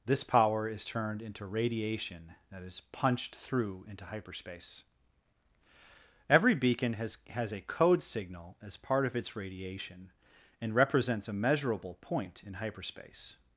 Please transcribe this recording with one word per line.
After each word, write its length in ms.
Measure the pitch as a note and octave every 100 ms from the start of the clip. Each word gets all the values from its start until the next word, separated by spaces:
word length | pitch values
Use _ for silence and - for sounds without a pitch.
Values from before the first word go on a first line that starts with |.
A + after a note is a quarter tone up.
| -
This 160 | C#3
power 440 | - A#2+ A2 A2 A2
is 200 | G#2+
turned 360 | - A#2 A2 G#2+
into 240 | A2 G2+
radiation 880 | G2+ G#2+ A#2 A2+ G#2+ A2 - F2 E2 E2 _
that 100 | F#2+
is 180 | F2+ - _
punched 420 | - C3+ A#2+ -
through 500 | - - B2+ G#2+ F#2 G#2+
into 160 | G2
hyperspace. 760 | F2 A2 F#2+ - G2 F2 - - - _ _ _ _ _ _ _ _ - - - _ _ -
Every 240 | D3+ A3+
beacon 400 | E3+ B2+ A#2+ B2
has 240 | G#2+ A2+ - -
has 220 | A#2+ A2+
a 100 | G2+
code 420 | - - E3+ F3
signal 540 | - A2+ F2+ F2 F2 -
as 160 | G2+ -
part 300 | - C3+ C3
of 80 | A#2+
its 200 | - A2
radiation 760 | F#2+ F#2 F#2+ F#2+ - F#2 F#2+ _ _ - _ _
and 140 | A2+ A2
represents 520 | C#3 C#3 B2+ A2 G#2+
a 60 |
measurable 640 | G2+ A#2 D3 C#3 G2+ F#2 F2
point 440 | - E3 F2+ - G#2+
in 100 | F#2
hyperspace. 840 | G#2+ G2 F#2 - - - - - _